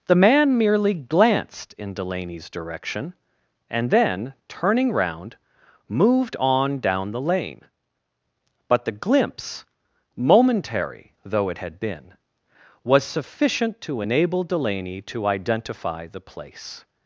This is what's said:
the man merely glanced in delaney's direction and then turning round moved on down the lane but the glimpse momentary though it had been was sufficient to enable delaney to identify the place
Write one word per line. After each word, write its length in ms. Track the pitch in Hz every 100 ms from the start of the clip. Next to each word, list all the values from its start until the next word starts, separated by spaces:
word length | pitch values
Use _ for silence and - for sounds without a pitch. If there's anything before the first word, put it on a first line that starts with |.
| -
the 80 |
man 420 | 180 196 285 294 247
merely 360 | 214 208 208
glanced 800 | 180 123 165 233 160 - - -
in 200 | - 104
delaney's 560 | 98 92 92 87 85 -
direction 640 | 90 82 82 - 104 156 - _ _ _ _ _
and 220 | 117 120
then 420 | 214 190 92 123 - _
turning 440 | - 180 233 262
round 460 | 135 90 82 98 - _ _ _ _ _
moved 480 | 110 220 254 247 -
on 400 | 135 131 139 139
down 320 | 107 95 98
the 100 | 113
lane 440 | 147 185 95 58 - _ _ _ _ _ _ _ _ _ _
but 180 | 120
the 60 | -
glimpse 760 | 107 196 277 92 - - - - _ _ _ _
momentary 1000 | - 127 202 254 226 - 113 73 57 - _
though 260 | 98 104 98
it 80 | 87
had 200 | 90 85
been 340 | 110 80 65 _ _ _ _ _ - _
was 200 | 117 135
sufficient 800 | - 160 - - 294 - 226 214
to 200 | - 123
enable 440 | 104 127 175 180
delaney 580 | 175 175 120 98 92 92
to 220 | - 117
identify 840 | 101 101 92 113 - 110 90 82 85
the 140 | 80
place 640 | - - 71 - - - _ _